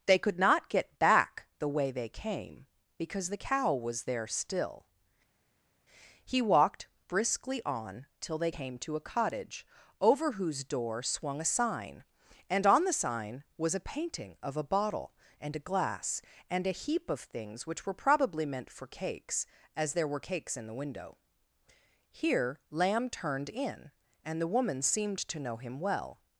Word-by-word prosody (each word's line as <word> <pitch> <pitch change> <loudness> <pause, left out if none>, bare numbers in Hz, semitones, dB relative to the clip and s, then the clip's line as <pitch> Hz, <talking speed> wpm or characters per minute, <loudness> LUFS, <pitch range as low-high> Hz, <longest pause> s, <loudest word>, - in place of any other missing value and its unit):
They 190 -1 +9
could 200 -3 0
not 195 - +6
get - - 0
back - - +6
the 150 - 0
way 145 -2 +1
they 125 -3 -5
came, 205 - -7 0.3
because 180 +2 -3
the 205 - -4
cow 270 - +2
was 120 -1 -3
there 120 -3 -2
still. 180 - -2 1.4
He 255 -1 +2
walked 170 -9 +5 0.2
briskly 230 +6 +1
on 130 -1 -5
till 160 -1 -4
they 165 0 0
came 135 -6 -4
to 155 +3 -4
a 155 - -6
cottage, 235 - -2 0.3
over 310 +2 +6
whose 160 -9 -3
door 120 -3 -3
swung 140 +2 -1
a 160 - -4
sign; 240 +5 +1 0.5
and 195 +2 +3
on 245 - +9
the 370 - +3
sign 120 - -2
was 165 +2 +1
a 195 - -1
painting 280 - -6
of 140 - -5
a 150 - -1
bottle 200 +7 0 0.3
and 150 +1 -6
a 150 - -8
glass, 180 - 0 0.3
and 180 +1 0
a 190 - +2
heap 310 - -2
of - - -1
things 110 +3 -9
which 165 0 -6
were 195 - -2
probably 260 - +4
meant 130 -3 -6
for - - -13
cakes, - - -3 0.3
as 155 0 0
there 165 -3 +2
were 145 0 -3
cakes 180 -7 -4
in 120 -3 -9
the 110 - -10
window. 140 +2 -8 0.9
Here 145 - +1
Lamb 195 +10 +2
turned 140 -7 -3
in, 235 - -6 0.3
and 160 +1 -4
the 165 - +1
woman 210 - +1
seemed 205 +6 +3
to 160 - -3
know 120 -4 -5
him 125 +2 -9
well. 200 +3 -3
165 Hz, 170 wpm, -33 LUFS, 135-205 Hz, 1.4 s, They